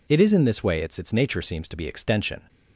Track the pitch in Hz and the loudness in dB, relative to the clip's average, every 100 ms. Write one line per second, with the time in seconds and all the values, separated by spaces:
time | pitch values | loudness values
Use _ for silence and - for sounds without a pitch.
0 | _ 151 208 202 127 - 101 80 80 - | _ 4 6 6 4 2 0 0 -4 -8
1 | 87 110 135 - - 82 76 78 78 - | -2 0 0 -2 -6 -8 -8 -8 -8 -6
2 | - 107 - - _ _ _ | -2 -2 -2 -8 _ _ _